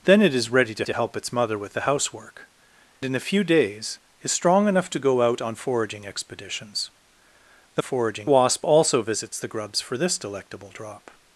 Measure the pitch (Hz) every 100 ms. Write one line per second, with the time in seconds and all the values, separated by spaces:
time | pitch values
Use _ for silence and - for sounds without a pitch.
0 | - 208 196 127 110 127 120 107 104 -
1 | 117 107 - 120 117 107 101 117 135 143
2 | - 110 107 - - _ _ _ _ _
3 | 131 131 - 196 175 165 104 104 110 -
4 | _ _ - - 175 190 208 185 180 147
5 | 135 127 120 120 117 110 - 123 107 104
6 | 101 - - - 98 - 113 104 - _
7 | _ _ _ _ _ _ _ - - 131
8 | 113 104 104 135 123 - 170 156 160 131
9 | 107 107 113 - 113 113 104 - - 123
10 | 180 - 107 98 - 101 98 - 107 101
11 | - _ _